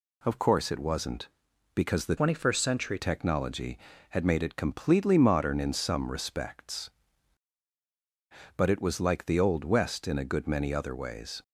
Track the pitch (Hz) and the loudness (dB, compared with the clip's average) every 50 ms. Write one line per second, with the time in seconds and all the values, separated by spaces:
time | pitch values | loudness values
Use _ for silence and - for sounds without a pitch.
0 | _ _ _ _ - - 110 - - 127 107 80 - - - 62 71 78 80 76 | _ _ _ _ -2 -2 -2 2 4 4 4 4 2 -2 -4 -4 -2 -2 -2 -2
1 | - 65 62 - - - _ _ _ _ _ _ _ _ _ - 87 - - 82 | -2 -6 -6 -8 -10 -16 _ _ _ _ _ _ _ _ _ -2 0 2 0 -2
2 | - - 85 - 151 160 160 - - 131 117 - - 131 127 123 - - 104 90 | 0 -2 0 0 2 0 0 0 0 0 0 0 -2 -2 -2 -4 -4 -6 -8 -4
3 | - - 82 - - 90 78 71 67 62 58 - 62 62 62 - - - - - | -2 -4 -4 0 0 0 0 0 -2 -4 -6 -6 -8 -8 -10 -12 -16 -20 -20 -20
4 | - _ - 92 85 90 82 80 80 78 - - - 73 - - - - 170 196 | -20 _ -4 0 2 2 2 2 0 -4 -4 -4 -4 -4 -4 -4 2 2 2 4
5 | 196 196 190 165 135 110 92 78 76 73 71 73 71 71 67 - - - 87 71 | 4 4 6 6 8 6 6 4 2 0 -2 0 -2 -2 -2 -2 -2 -2 -2 -2
6 | 65 64 64 - - - _ 76 65 - - - _ - - - - - _ _ | -2 -4 -6 -6 -8 -6 _ -6 -8 -8 -12 -18 _ -12 -12 -12 -12 -14 _ _
7 | _ _ _ _ _ _ _ _ _ _ _ _ _ _ _ _ _ _ _ _ | _ _ _ _ _ _ _ _ _ _ _ _ _ _ _ _ _ _ _ _
8 | _ _ _ _ _ _ - - - - _ - 92 90 101 - - 90 82 - | _ _ _ _ _ _ -20 -20 -20 -16 _ 0 2 2 2 2 2 -2 0 2
9 | 90 87 87 - - - 82 87 92 101 85 76 67 76 107 120 90 - - - | 2 0 0 0 0 0 2 4 4 4 2 0 0 2 2 2 2 0 -4 -8
10 | - - 78 69 67 65 - 76 71 76 76 71 71 71 71 73 67 - 64 64 | -4 -2 -2 -2 -2 -2 -2 -2 0 0 -2 0 0 -2 -2 -4 -4 -6 -8 -8
11 | 65 62 57 55 57 - - - _ _ | -8 -10 -10 -12 -12 -12 -14 -14 _ _